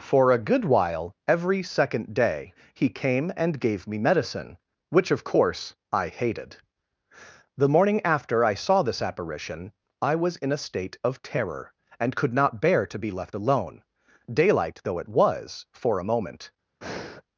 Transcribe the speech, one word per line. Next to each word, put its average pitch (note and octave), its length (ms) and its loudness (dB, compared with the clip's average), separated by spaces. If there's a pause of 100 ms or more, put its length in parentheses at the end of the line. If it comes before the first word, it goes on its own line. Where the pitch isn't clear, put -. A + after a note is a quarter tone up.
For C3 300 4
a B2 80 4
good A3 260 0
while, F2 500 2 (120)
every F3 340 2
second C3+ 540 -2
day, F2 400 0 (180)
he C#3+ 160 0
came C#3 480 -2
and E3 220 -2
gave G#2+ 260 -2
me G#2+ 140 -6
medicine, G#2+ 580 0 (300)
which F3 240 2
of C3 140 0
course - 500 0 (160)
I F#2+ 160 0
hated. - 480 -6 (1000)
The C#3 100 4
morning G3 380 4
after B2 400 2
I G#2+ 80 2
saw F#3+ 280 2
this A2+ 200 -2
apparition F2 720 -8 (280)
I C#3 140 0
was E3+ 220 -2
in C#3 160 -2
a D3+ 120 -6
state F#2 380 -6
of C3 180 -2
terror, E2+ 520 -6 (260)
and A#2+ 160 0
could C3 160 0
not C3 300 2
bear D3+ 240 4
to A2 140 -10
be G#2+ 120 -4
left F#2 240 -8
alone, G2+ 500 -2 (480)
daylight A#2+ 520 2
though F2 160 -4
it - 80 -10
was, G#2+ 680 -2
for G#2+ 240 0
a F#2 120 -4
moment. G2 420 -4 (840)